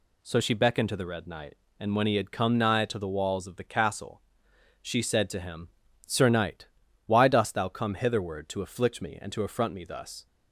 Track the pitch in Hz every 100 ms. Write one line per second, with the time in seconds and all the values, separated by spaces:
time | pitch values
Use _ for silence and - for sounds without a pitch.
0 | _ _ - 120 - 107 120 127 110 98
1 | 87 85 85 80 73 - _ _ 101 104
2 | 107 104 98 - 117 117 113 110 104 104
3 | 98 98 95 95 92 85 - 120 110 -
4 | - - _ _ _ _ _ _ - 123
5 | 110 113 104 98 87 82 82 _ _ _
6 | - - 127 117 92 - - _ _ _
7 | - 110 131 131 107 - 92 - 107 95
8 | 123 117 87 78 76 104 90 - 120 -
9 | 82 - 95 - 101 - 113 90 80 67
10 | - - _ _ _